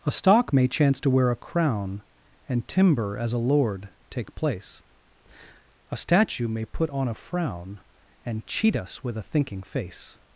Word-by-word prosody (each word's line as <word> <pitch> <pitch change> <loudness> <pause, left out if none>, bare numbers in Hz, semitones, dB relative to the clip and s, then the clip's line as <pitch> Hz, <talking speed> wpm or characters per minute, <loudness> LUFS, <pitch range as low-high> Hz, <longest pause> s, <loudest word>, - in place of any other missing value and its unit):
A 150 - 0
stock 215 +10 +5
may 130 -2 +5
chance 140 0 +3
to 135 - +2
wear 130 -1 +4
a 120 - +1
crown, 105 - -2 0.5
And 120 -2 -2
timber 140 - +3
as 120 0 -2
a 120 -1 -1
lord 115 -8 +1 0.2
take - - -7
place; - - -4 1.1
A - - -4
statue 175 - +3
may 110 0 -4
put 160 +8 -3
on 135 -2 -2
a 115 - -2
frown, 105 - -6 0.5
And 110 -2 -5
cheat 220 -1 +2
us 90 - -5
with 120 -3 -4
a 110 - -5
thinking 110 -4 -2
face. 95 -1 -7
125 Hz, 170 wpm, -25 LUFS, 110-150 Hz, 1.1 s, stock